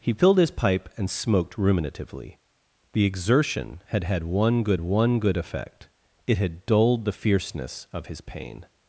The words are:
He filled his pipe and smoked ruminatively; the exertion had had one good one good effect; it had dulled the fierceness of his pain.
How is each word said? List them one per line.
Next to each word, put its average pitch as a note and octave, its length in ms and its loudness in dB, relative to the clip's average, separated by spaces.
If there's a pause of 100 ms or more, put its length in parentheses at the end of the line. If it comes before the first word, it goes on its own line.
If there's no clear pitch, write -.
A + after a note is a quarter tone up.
He A#2 100 0
filled F#3+ 260 4
his E3+ 100 4
pipe F#2+ 480 0
and G2 140 -4
smoked G2 460 0
ruminatively; D#2 800 -2 (540)
the G#2 120 4
exertion F#2+ 840 0
had G2 140 0
had E2+ 200 -2
one A2 400 0
good G2 180 0
one A2 400 0
good G2+ 180 0
effect; - 540 -8 (360)
it G#2+ 120 2
had F2 260 -4
dulled A#2 400 2
the G2+ 80 -2
fierceness - 800 -2
of - 160 -8
his E2 140 -12
pain. - 440 -14 (240)